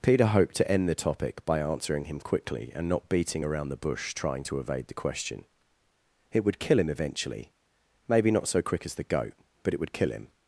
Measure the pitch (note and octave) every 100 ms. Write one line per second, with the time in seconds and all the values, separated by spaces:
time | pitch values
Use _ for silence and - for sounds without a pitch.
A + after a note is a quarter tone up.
0 | - B2+ A2 G#2+ E2+ - F2+ G2 F2+ D2+
1 | - C#2+ C2+ - - D#2+ D2+ D2 - D2
2 | D2 D2 - - - B1 A#1+ - E2+ F2+
3 | _ F#2 F2 D#2+ D2+ D2+ C#2+ C#2 D2+ B1+
4 | - - D2+ C2+ C#2 C#2 C2 C2 B1 -
5 | C#2+ - - G1+ - _ _ _ _ _
6 | _ _ _ A#2 G#2 - - C3+ D#2 D2+
7 | D2+ - C2+ G#1+ - _ _ _ _ _
8 | - A2+ A2 G#2+ - F2+ - F2+ F2 -
9 | D#2+ D2+ A1 _ _ _ - - D#2 -
10 | D#2 A1 A1 _